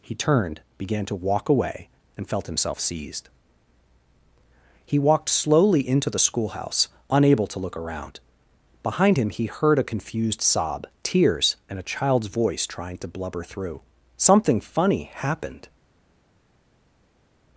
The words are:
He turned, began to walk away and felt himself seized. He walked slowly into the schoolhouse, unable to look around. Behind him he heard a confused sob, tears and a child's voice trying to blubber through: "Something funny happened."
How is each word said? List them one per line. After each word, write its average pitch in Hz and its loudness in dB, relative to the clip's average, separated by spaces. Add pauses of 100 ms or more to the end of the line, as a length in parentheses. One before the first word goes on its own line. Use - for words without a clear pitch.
He - -8
turned, 104 0 (160)
began 98 -4
to 107 -4
walk 95 -2
away 107 0 (260)
and 101 -10
felt 101 -6
himself 80 -6
seized. - -10 (1600)
He 147 0
walked 147 2
slowly 160 4
into 131 0
the - -4
schoolhouse, - -2 (220)
unable 143 4
to - -10
look 92 -6
around. 80 -10 (600)
Behind 175 2
him 107 0
he 113 -4
heard 151 2
a 120 0
confused 113 -4
sob, 78 -2 (160)
tears 117 2 (120)
and 95 -8
a - -12
child's 127 0
voice 98 -2
trying 90 -10
to 90 -10
blubber 90 -8
through: 87 -10 (360)
"Something 190 4
funny 165 -2
happened." - -8 (1900)